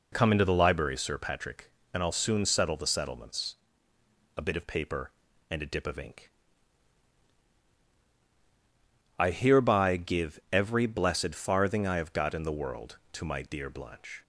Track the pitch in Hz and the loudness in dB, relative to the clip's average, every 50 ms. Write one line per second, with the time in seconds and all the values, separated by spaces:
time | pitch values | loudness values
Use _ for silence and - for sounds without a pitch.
0 | _ _ - - 123 110 104 101 101 92 90 87 85 90 92 78 78 71 65 - | _ _ 0 2 4 4 6 4 4 4 6 6 6 6 6 4 0 -2 -2 -4
1 | - - 73 69 - - 69 - - 62 - - - _ _ _ _ _ - - | -6 -6 -6 -6 -6 -8 -8 -8 -8 -12 -12 -14 -20 _ _ _ _ _ -4 -2
2 | 90 82 - - - - 110 107 101 - - - 92 80 78 73 76 - - 85 | -2 -2 -2 -2 0 0 0 0 2 2 2 2 2 0 0 -4 -2 -2 -2 -2
3 | 73 67 65 60 57 58 - - - - - _ _ _ _ _ _ _ _ _ | -4 -6 -8 -12 -14 -10 -8 -8 -8 -8 -10 _ _ _ _ _ _ _ _ _
4 | _ _ _ _ _ _ _ - 78 90 82 73 - - - 82 76 - - 67 | _ _ _ _ _ _ _ -6 -4 -2 -4 -4 -6 -4 -4 -4 -4 -2 -6 -8
5 | 65 - _ _ _ _ _ _ _ _ 85 78 76 71 - 78 - 76 69 76 | -8 -10 _ _ _ _ _ _ _ _ -8 -8 -6 -6 -6 -6 -6 -6 -8 -8
6 | 69 58 - - - _ _ _ _ _ _ _ _ _ _ _ _ _ _ _ | -12 -14 -16 -20 -20 _ _ _ _ _ _ _ _ _ _ _ _ _ _ _
7 | _ _ _ _ _ _ _ _ _ _ _ _ _ _ _ _ _ _ _ _ | _ _ _ _ _ _ _ _ _ _ _ _ _ _ _ _ _ _ _ _
8 | _ _ _ _ _ _ _ _ _ _ _ _ _ _ _ _ _ _ _ _ | _ _ _ _ _ _ _ _ _ _ _ _ _ _ _ _ _ _ _ _
9 | _ _ _ - 90 92 87 - 120 131 139 135 123 123 107 98 95 92 92 90 | _ _ _ 0 0 0 2 2 4 6 6 6 6 6 4 6 4 4 2 0
10 | 87 - 90 85 82 76 - - _ _ - 95 101 107 117 117 120 113 113 90 | -2 -2 0 0 0 -2 -6 -16 _ _ 0 0 2 2 0 0 0 0 0 2
11 | 90 90 90 - - 90 80 - - - 95 95 98 95 90 104 101 95 92 85 | 2 2 2 0 -4 -4 -6 -6 -2 0 2 2 2 2 2 0 0 0 0 -2
12 | 80 80 _ - 76 78 80 80 78 80 76 73 71 65 62 58 57 62 - - | -4 -4 _ -2 -2 -2 -2 -4 -4 -4 -4 -4 -4 -6 -6 -8 -12 -14 -18 -20
13 | _ _ - - 90 78 71 69 67 - - 73 69 67 - 71 65 - - - | _ _ -12 -8 -6 -6 -6 -6 -6 -8 -10 -8 -8 -10 -10 -12 -12 -12 -16 -18
14 | - - - - _ | -18 -18 -18 -16 _